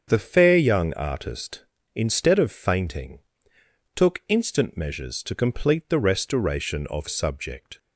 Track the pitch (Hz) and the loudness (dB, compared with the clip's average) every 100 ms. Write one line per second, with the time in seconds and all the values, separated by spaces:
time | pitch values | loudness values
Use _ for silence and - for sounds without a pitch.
0 | _ 113 - 180 175 180 135 98 82 - | _ -2 2 4 6 6 4 2 0 -2
1 | 73 67 - 58 - - _ _ _ - | -6 -6 -8 -10 -12 -16 _ _ _ -4
2 | 113 - - 202 147 - - 92 90 73 | -2 2 4 4 2 -2 -2 0 -2 -6
3 | 67 - _ _ _ _ _ _ _ - | -12 -16 _ _ _ _ _ _ _ 2
4 | 180 - - 220 226 - 120 - 76 76 | 2 2 -2 -2 0 -2 -2 -4 -6 -6
5 | 64 - - - 123 - 143 160 _ 156 | -10 -10 -10 -2 -2 0 0 0 _ 0
6 | 101 - - 131 90 71 - 73 73 76 | 2 0 0 0 0 -2 -4 -6 -6 -8
7 | - - 80 71 - 64 _ - _ | -8 -4 -4 -4 -12 -12 _ -20 _